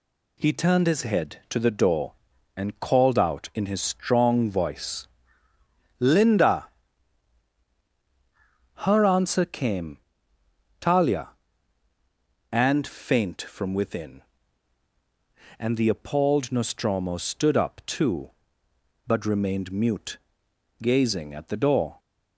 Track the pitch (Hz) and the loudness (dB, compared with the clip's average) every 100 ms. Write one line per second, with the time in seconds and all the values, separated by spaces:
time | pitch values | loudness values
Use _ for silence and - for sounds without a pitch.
0 | _ _ _ _ 151 143 175 180 170 156 | _ _ _ _ -2 0 2 2 2 -2
1 | 117 98 78 - _ 120 117 104 101 80 | -2 -2 -2 -12 _ 0 0 4 2 2
2 | 69 _ _ _ _ - 101 - - 131 | -2 _ _ _ _ -8 -8 -8 0 4
3 | 131 117 85 71 - - 98 98 - - | 4 4 0 -2 -8 -6 -4 -4 -6 -8
4 | - 120 120 120 110 95 82 71 - - | 0 2 4 2 0 0 -2 -4 -12 -12
5 | - _ _ _ _ _ _ _ _ _ | -14 _ _ _ _ _ _ _ _ _
6 | 123 170 226 208 131 85 - _ _ _ | 2 4 4 4 4 2 -6 _ _ _
7 | _ _ _ _ _ _ _ _ _ _ | _ _ _ _ _ _ _ _ _ _
8 | _ _ _ _ _ _ _ - - 214 | _ _ _ _ _ _ _ -4 2 4
9 | 208 185 185 - 175 - 123 95 80 71 | 4 2 0 -2 -4 -2 -2 -2 -6 -12
10 | _ _ _ _ _ _ _ _ 170 180 | _ _ _ _ _ _ _ _ 2 2
11 | 156 - - _ _ _ _ _ _ _ | 2 0 -6 _ _ _ _ _ _ _
12 | _ _ _ _ _ 117 127 147 139 - | _ _ _ _ _ 0 2 0 -2 -14
13 | - 127 98 85 - - 95 95 98 92 | 0 0 0 -8 -16 -8 -4 -2 -2 -6
14 | 73 65 _ _ _ _ _ _ _ _ | -10 -16 _ _ _ _ _ _ _ _
15 | _ _ _ _ - - 110 113 113 101 | _ _ _ _ -20 -8 -4 0 2 0
16 | - 143 143 143 131 123 113 - 110 95 | -2 0 2 2 0 -4 -4 -2 -2 0
17 | 92 87 - - 151 135 76 - - - | -2 -4 -8 -2 2 2 0 -6 -12 -2
18 | 147 80 67 _ _ _ _ _ _ _ | -2 -2 -8 _ _ _ _ _ _ _
19 | - 113 107 104 98 98 90 98 117 101 | -4 -2 0 -2 0 -4 -4 -2 -2 -2
20 | - - _ _ _ _ _ _ 120 131 | -8 -16 _ _ _ _ _ _ 0 0
21 | 123 92 76 73 - 104 143 131 76 - | 0 -2 -8 -12 -8 -2 2 2 0 -8
22 | _ _ _ | _ _ _